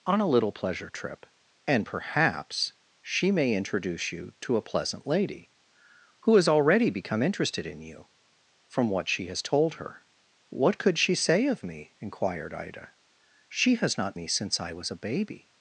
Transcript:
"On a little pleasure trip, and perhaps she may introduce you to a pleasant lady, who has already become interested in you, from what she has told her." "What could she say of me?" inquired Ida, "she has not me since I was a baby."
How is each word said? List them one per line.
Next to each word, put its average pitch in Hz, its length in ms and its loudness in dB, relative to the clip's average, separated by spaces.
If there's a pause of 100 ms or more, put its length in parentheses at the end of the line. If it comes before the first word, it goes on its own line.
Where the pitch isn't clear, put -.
"On 196 120 2
a 202 100 2
little 113 220 4
pleasure 92 380 -4
trip, - 380 -12 (400)
and 127 200 2
perhaps - 880 -2 (300)
she - 300 0
may 139 200 4
introduce 95 600 -2
you 87 280 -12
to - 140 0
a 104 80 2
pleasant - 460 -4
lady, 151 420 -2 (720)
who 226 160 6
has 170 100 8
already 160 420 6
become 107 320 -2
interested 131 460 0
in 78 140 -10
you, 80 260 -16 (600)
from 120 220 0
what 92 200 -2
she 95 180 -4
has 92 160 -8
told 147 320 2
her." - 300 -14 (460)
"What 170 280 2
could 175 200 2
she 180 180 2
say 202 300 2
of 254 180 -2
me?" 80 340 -12
inquired 87 560 -4
Ida, - 360 -12 (580)
"she - 280 2
has 165 200 -2
not 98 220 -4
me 85 140 -8
since - 320 -2
I 85 140 -6
was 85 180 -8
a 87 100 -10
baby." 151 480 -6 (120)